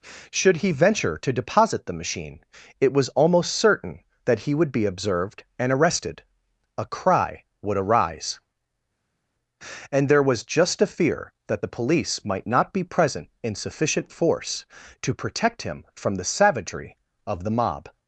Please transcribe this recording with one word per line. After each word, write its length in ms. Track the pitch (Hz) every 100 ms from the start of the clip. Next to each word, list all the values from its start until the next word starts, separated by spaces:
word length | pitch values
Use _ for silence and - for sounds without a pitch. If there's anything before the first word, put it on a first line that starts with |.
| - - -
Should 260 | - 190 165
he 140 | 196
venture 440 | 139 180 214 98 78
to 140 | -
deposit 520 | 123 - - 220 110
the 80 | -
machine, 500 | 82 85 90 76 73 _ - - _
it 120 | 139
was 180 | 139 127
almost 460 | 127 160 175 165
certain 480 | - 220 196 92 - _ _
that 140 | - 113
he 160 | -
would 160 | 147 160
be 160 | 123 104
observed 560 | 92 101 87 95 - _ -
and 120 | 127
arrested; 520 | 131 170 - 82 - _ _ _ _ _
a 120 | - 110
cry 560 | - 185 160 80 80 _ _
would 160 | 98 98
arise; 640 | 95 113 85 78 - - _ _ _ _ _ _ _ _ _ _ _ _ - - -
and 180 | 139 139
there 140 | 143
was 240 | 135 120 -
just 360 | 147 180 -
a 40 | 202
fear 460 | - 156 - - _ -
that 160 | 107
the 100 | 104
police 540 | - 120 165 98 - 107
might 200 | 95 -
not 280 | 123 170
be 100 | 196
present 460 | 180 - 151 87 73 _
in 140 | 117 101
sufficient 560 | - - 156 - -
force, 540 | - 170 95 - - - - - _
to 120 | -
protect 480 | - 110 - 233 -
him 240 | 95 73 - -
from 200 | 113 95
the 100 | 90
savagery 720 | - 208 135 87 78 78 _ _ _ -
of 200 | 95 98
the 60 |
mob. 360 | 117 113 71 - _